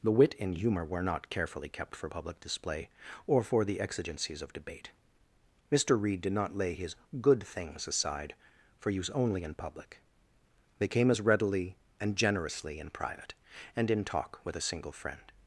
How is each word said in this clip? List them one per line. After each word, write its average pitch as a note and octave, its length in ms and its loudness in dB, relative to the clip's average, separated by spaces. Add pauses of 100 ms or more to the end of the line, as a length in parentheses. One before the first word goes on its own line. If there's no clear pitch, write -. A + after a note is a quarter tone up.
The A2 80 4
wit B2 280 8
and F#2 180 -2
humor F#2 260 0
were F2 200 -2
not F2 260 -2
carefully D2+ 400 -4
kept - 260 -10
for - 140 -8
public E2 300 -8
display - 500 -6 (380)
or B2+ 160 4
for A2+ 200 2
the G2 160 -2
exigencies E2 640 -6
of C#2+ 120 -12
debate. - 380 -12 (800)
Mister C#3+ 260 4
Reed G2+ 260 0
did F#2+ 120 0
not G2+ 240 -2
lay F#2 160 0
his F2 220 -8 (260)
"good B2+ 220 8
things" D#2 440 -8
aside D2 460 -4 (460)
for - 100 -2
use F#2+ 220 -2
only A2+ 320 0
in D#2 100 -8
public. - 480 -12 (760)
They G#2 80 2
came A#2+ 240 6
as A2 100 4
readily G2+ 560 2 (240)
and G#2 160 0
generously E2 640 0
in D2+ 80 -10
private - 460 -8 (420)
and A#2 140 2
in G#2+ 160 2
talk - 380 -4
with - 100 -4
a D#2 60 -4
single D2 320 -4
friend. - 400 -12 (160)